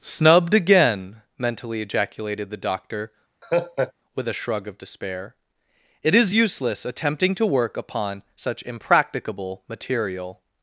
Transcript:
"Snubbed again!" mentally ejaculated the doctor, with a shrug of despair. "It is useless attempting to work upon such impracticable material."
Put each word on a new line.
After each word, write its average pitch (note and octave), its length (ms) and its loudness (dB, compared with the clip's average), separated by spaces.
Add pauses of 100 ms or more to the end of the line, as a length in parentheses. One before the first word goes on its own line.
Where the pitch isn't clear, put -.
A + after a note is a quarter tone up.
"Snubbed E3+ 520 4
again!" B2 640 2 (160)
mentally A#2 440 -4
ejaculated G#2 680 -4
the G2+ 140 -8
doctor, G#2 480 -6 (1040)
with B2 100 -4
a A2+ 60 -2
shrug G#2 340 -4
of G2 100 -12
despair. G2 600 -10 (680)
"It D#3+ 120 4
is G#3 200 4
useless C#3+ 500 0
attempting D3+ 520 -2
to A3 100 0
work B2 320 0
upon G2+ 460 -6 (120)
such - 280 -6
impracticable A2 1040 0
material." G2 760 -4 (200)